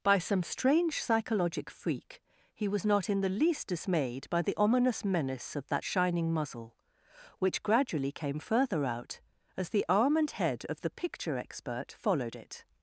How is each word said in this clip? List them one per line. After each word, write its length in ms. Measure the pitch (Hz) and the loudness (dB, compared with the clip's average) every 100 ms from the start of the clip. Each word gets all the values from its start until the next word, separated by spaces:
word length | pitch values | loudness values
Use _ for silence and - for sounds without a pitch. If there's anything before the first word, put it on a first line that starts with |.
By 140 | 202 196 | 4 2
some 240 | - 190 | 4 0
strange 580 | 175 - 254 311 349 - | 0 0 4 4 2 -2
psychologic 680 | - 226 - 220 175 - - | 0 0 2 0 0 -2 -8
freak 540 | - - 127 _ - _ _ _ | -6 -4 -4 _ -20 _ _ _
he 120 | _ 208 | _ -2
was 160 | 196 | 0
not 240 | 208 202 185 | 2 2 2
in 140 | 196 | 0
the 80 | 190 | 0
least 380 | 196 320 311 - | 2 0 0 -4
dismayed 600 | 170 - 170 131 123 - | -4 0 0 0 -4 -2
by 100 | 170 | -2
the 160 | 175 - | 0 2
ominous 480 | 208 247 247 - | 2 4 2 0
menace 500 | 196 185 135 131 - | 0 0 0 -4 -6
of 120 | 147 - | -8 -2
that 180 | 147 | -4
shining 500 | - 190 180 170 165 | -2 0 0 2 0
muzzle, 440 | 165 151 120 113 _ _ _ _ - - _ | 0 -2 -6 -14 _ _ _ _ -20 -20 _
which 240 | 185 - | -2 0
gradually 500 | - 226 262 151 135 | 2 2 2 -2 -2
came 260 | - 143 147 | -2 -4 -4
further 460 | - 226 269 165 | 0 0 2 0
out 340 | 135 117 - - _ _ _ - | -2 -4 -8 -16 _ _ _ -8
as 140 | 180 | 0
the 140 | 208 - | 0 2
arm 260 | 196 262 | 2 4
and 160 | 311 302 | 2 0
head 340 | - 170 123 - | 0 -2 -2 -6
of 140 | - | -4
the 80 | 165 | -6
picture 460 | - 359 - 170 131 | -4 -6 -4 -4 -4
expert 540 | - - - 120 139 | -4 -10 -8 -6 -8
followed 460 | - 220 165 117 117 | -4 0 0 -2 -8
it. 280 | - - - _ | -14 -18 -20 _